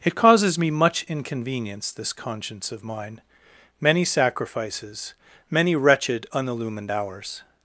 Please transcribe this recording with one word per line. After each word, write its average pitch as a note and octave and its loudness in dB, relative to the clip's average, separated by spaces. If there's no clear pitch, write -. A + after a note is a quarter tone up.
It E3+ 2
causes G#3 6
me E3 0
much D#3 2
inconvenience, B2 -6
this - -8
conscience G#2+ -10
of A2 -12
mine; A2 -10
many D#3+ 4
sacrifices, A2 -2
many E3+ 2
wretched C3+ 4
unillumined A2+ -4
hours. G2+ -6